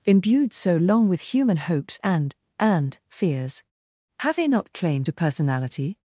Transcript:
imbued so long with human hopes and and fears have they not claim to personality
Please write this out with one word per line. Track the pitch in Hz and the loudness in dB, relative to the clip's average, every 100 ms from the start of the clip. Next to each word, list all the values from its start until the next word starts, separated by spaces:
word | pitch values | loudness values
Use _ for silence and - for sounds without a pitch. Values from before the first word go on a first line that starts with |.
imbued | - 196 214 262 262 | 4 4 4 2 0
so | - 190 165 | -2 0 2
long | 180 220 214 | 4 4 2
with | 175 | 0
human | - 262 262 165 | -2 0 2 0
hopes | 156 156 - - | 0 -4 -4 -6
and | 190 170 139 - _ - | -2 0 -2 -6 _ -2
and | 214 180 139 - _ | 2 2 -2 -8 _
fears | - 185 135 131 - _ _ _ _ _ - | -4 -2 -2 -6 -10 _ _ _ _ _ -6
have | 285 | -4
they | 320 311 | 0 0
not | 240 - | 0 -2
claim | - 170 139 | -4 -2 0
to | 135 | -2
personality | - 156 143 143 131 127 - 139 202 _ | 0 -2 0 -2 -2 -4 -6 -6 -8 _